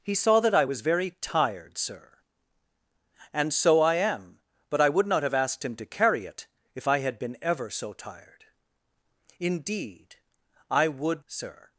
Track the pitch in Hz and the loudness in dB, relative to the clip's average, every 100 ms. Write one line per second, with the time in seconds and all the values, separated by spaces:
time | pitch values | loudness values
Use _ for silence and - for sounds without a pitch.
0 | - 202 226 220 220 190 135 127 131 175 | -4 0 4 4 6 4 2 -2 0 0
1 | 185 _ - 165 131 95 82 - - 95 | -2 _ -2 0 0 -2 -14 -10 -10 -10
2 | - _ _ _ _ _ _ _ _ _ | -18 _ _ _ _ _ _ _ _ _
3 | _ _ - 147 151 - 170 160 160 170 | _ _ -8 -2 -2 2 4 6 6 2
4 | 208 131 90 - _ _ _ 147 147 160 | 0 -2 -10 -20 _ _ _ 2 4 4
5 | 202 175 139 131 131 - 127 113 107 - | 2 0 0 0 -2 -4 -8 -8 -12 0
6 | 220 147 90 - - _ _ - 139 139 | 2 2 -6 -14 -20 _ _ -4 0 0
7 | 135 113 120 123 165 160 110 - 110 98 | 0 -4 -8 -4 -4 -2 -4 -8 -10 -10
8 | 110 87 - _ - _ _ _ _ _ | -14 -16 -20 _ -20 _ _ _ _ _
9 | _ _ _ _ 175 175 143 214 123 90 | _ _ _ _ -2 -2 -4 -6 -6 -12
10 | _ - _ _ _ _ _ 131 160 135 | _ -20 _ _ _ _ _ 2 2 0
11 | 151 160 _ - 107 71 - | -2 -2 _ -12 -12 -14 -20